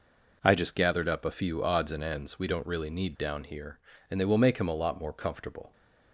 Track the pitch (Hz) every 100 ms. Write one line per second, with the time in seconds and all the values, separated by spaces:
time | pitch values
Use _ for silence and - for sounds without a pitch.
0 | _ _ _ _ 98 92 85 - 87 87
1 | 82 80 78 - 92 80 85 85 76 78
2 | 78 76 71 - 185 87 85 85 78 82
3 | 92 71 78 73 71 76 73 - - -
4 | _ 95 95 107 127 120 90 80 82 69
5 | 80 - 87 80 - - - _ _ _
6 | _